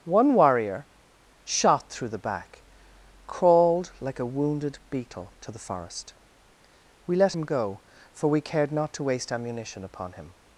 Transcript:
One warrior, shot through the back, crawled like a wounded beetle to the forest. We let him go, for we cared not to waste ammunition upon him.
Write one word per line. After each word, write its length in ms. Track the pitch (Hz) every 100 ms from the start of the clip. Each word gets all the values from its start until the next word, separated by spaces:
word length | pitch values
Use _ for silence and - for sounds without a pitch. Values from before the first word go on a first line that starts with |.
One 300 | 170 196 277
warrior, 540 | 240 147 123 104 98 - _ _ _ _ _
shot 480 | - - 202 147 -
through 180 | - 120
the 80 | 104
back, 460 | 113 95 - - _ - - - - - -
crawled 640 | - 180 170 170 170 180 -
like 200 | 131 135
a 60 |
wounded 540 | 123 135 147 147 147 143 _
beetle 440 | 135 120 - 90 -
to 100 | -
the 80 | 110
forest. 560 | - 92 85 - - _ _ _ _ _ _ _ _ _
We 100 | -
let 200 | 180 190
him 120 | 170
go, 360 | 156 143 104 98 _ - -
for 160 | - 151
we 120 | 151
cared 300 | - 160 147
not 220 | 151 151
to 100 | -
waste 300 | 139 127 -
ammunition 500 | 120 120 117 110 104
upon 300 | 95 - 92
him. 220 | 87 78 - _